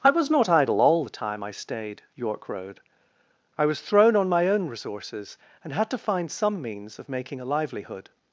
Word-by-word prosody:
I 275 - +10
was 315 0 +2
not 270 -10 +4
idle 160 -5 +4
all 165 -2 +5
the 130 - -8
time 105 -1 -6
I 105 - -7
stayed 105 +1 -8
York 115 -4 -5
Road. 95 +1 -9 0.8
I 150 - +3
was 150 0 0
thrown 210 +2 +6
on 195 -2 +3
my 175 0 +3
own 195 -2 +2
resources 105 -4 -9 0.3
and 150 - -9
had 215 +7 -1
to 255 - -1
find 185 -8 -2
some 210 -4 -1
means 105 -4 -10
of - - -14
making 130 0 -6
a - - -9
livelihood. 140 -9 -4
150 Hz, 200 wpm, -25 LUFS, -, 0.8 s, I